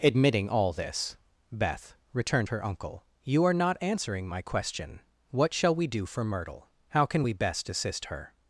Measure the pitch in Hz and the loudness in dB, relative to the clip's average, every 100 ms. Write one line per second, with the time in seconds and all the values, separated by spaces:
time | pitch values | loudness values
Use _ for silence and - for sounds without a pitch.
0 | 147 123 135 110 98 113 95 82 - - | 6 6 4 4 2 2 2 0 -6 -6
1 | - - _ _ _ 110 95 73 - - | -8 -10 _ _ _ -2 -2 -2 -12 -20
2 | _ 127 - 135 104 110 101 90 78 - | _ -4 0 0 0 -2 -4 -6 -8 -12
3 | _ _ - 143 180 175 175 180 180 220 | _ _ 0 4 4 4 2 0 -2 -2
4 | - 95 92 90 - 104 - - - 113 | -2 -4 -4 -6 -4 -4 -4 -8 -10 -14
5 | _ _ _ 127 160 - 175 165 165 110 | _ _ _ 0 0 4 2 2 0 -2
6 | 92 - 110 95 76 67 _ _ _ 151 | -4 -4 -2 -2 -6 -12 _ _ _ 0
7 | 143 170 131 98 98 85 - 87 104 - | 2 2 0 0 -2 -2 -6 -4 -4 -6
8 | - 73 71 _ | -8 -10 -10 _